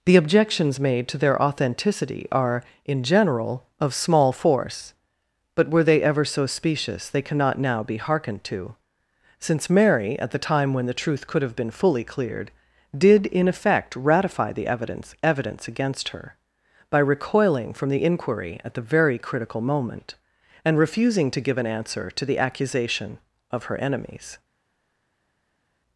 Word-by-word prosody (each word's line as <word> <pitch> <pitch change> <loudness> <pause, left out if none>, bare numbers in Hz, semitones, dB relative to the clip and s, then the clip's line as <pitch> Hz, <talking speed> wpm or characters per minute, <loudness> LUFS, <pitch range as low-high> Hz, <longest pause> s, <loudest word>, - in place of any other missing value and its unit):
The 180 0 +8
objections 180 -4 +4
made 125 -3 0
to 155 - -4
their 140 -3 +3
authenticity 140 +3 -1
are 120 -2 0 0.2
in 135 -3 -2
general 125 - +2
of 145 -4 -1
small 155 -4 +4
force: 130 - -1 0.6
but 165 -2 +2
were 165 +1 +5
they 160 -1 +5
ever 150 0 +2
so 140 0 -1
specious, 155 +2 -3
they 140 - -1
cannot 140 -2 0
now 125 -5 -1
be 110 +1 -6
hearkened 155 -4 -3
to; - - -8 0.6
since 160 -2 -2
Mary, 185 - +4
at - - -5
the 145 - -4
time 145 -4 +1
when 125 -1 -2
the 125 0 -4
truth 145 -5 -3
could 160 - -1
have 120 -4 -5
been 125 -3 -4
fully 120 - +1
cleared, - - -7 0.5
did 200 +4 +7
in 180 0 +1
effect 190 +3 +1
ratify 160 +8 +2
the - - -6
evidence - - -6
evidence 140 -9 -1
against 135 +3 -4
her, - - -15 0.5
by - - +3
recoiling 145 - +2
from 140 - -5
the 135 0 0
inquiry 165 - -2
at 115 - -12
the 125 -3 -8
very 155 -5 +3
critical 115 -3 -6
moment, 130 -2 -4 0.5
and 160 -1 +3
refusing 170 - +2
to 135 +1 -5
give 135 -2 0
an 120 - -2
answer 110 -4 -6
to 140 - -5
the 140 - -1
accusation 130 -2 -2 0.3
of - - -6
her - - -5
enemies. - - -6
140 Hz, 155 wpm, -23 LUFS, 125-160 Hz, 0.6 s, The